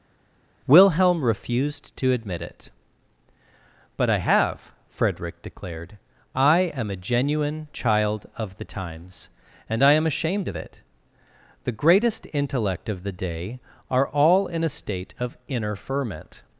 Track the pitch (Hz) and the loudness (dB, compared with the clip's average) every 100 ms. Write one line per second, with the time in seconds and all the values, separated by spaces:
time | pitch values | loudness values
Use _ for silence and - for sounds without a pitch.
0 | _ _ _ _ _ _ - 151 196 160 | _ _ _ _ _ _ 6 8 8 6
1 | 185 175 127 107 - 120 147 - - - | 2 4 0 0 0 0 0 -4 -14 -2
2 | 127 127 110 87 85 - - _ _ _ | 0 0 -2 -6 -6 -12 -20 _ _ _
3 | _ _ _ _ _ _ _ _ _ - | _ _ _ _ _ _ _ _ _ -2
4 | 120 101 95 202 104 - - _ _ - | 0 2 2 2 2 -4 -16 _ _ -2
5 | 110 87 87 - - - 92 82 82 107 | 0 0 -6 -8 -14 -10 -8 -8 -10 -14
6 | _ _ _ 131 139 170 185 139 107 95 | _ _ _ 0 2 4 0 -2 -4 -4
7 | 90 120 139 151 147 156 151 - 123 107 | 0 0 2 0 -2 -4 -10 -4 0 2
8 | 107 107 - - 104 92 - 104 87 80 | 2 -2 -8 -8 -8 -8 -8 -6 -6 -8
9 | 90 - - _ _ - - 113 139 151 | -12 -14 -16 _ _ -20 -6 2 4 4
10 | 160 - 160 202 135 85 - - _ _ | 2 -2 -2 -2 -4 -6 -10 -16 _ _
11 | _ _ _ _ _ _ - 110 151 190 | _ _ _ _ _ _ -8 0 4 4
12 | 233 - - 147 143 131 104 92 - 92 | 2 -2 -4 -4 -2 0 -2 -2 -4 -4
13 | 95 90 90 82 92 123 - - _ 127 | -6 -4 -4 -4 -6 -8 -16 -20 _ -2
14 | 139 147 156 185 196 165 165 - - 92 | 0 2 4 4 0 -2 -2 -4 -4 -4
15 | - - 123 - - 127 107 101 - 135 | -6 -6 -6 -6 -6 -4 -2 -4 -4 -4
16 | 123 80 - - _ | -2 -6 -10 -20 _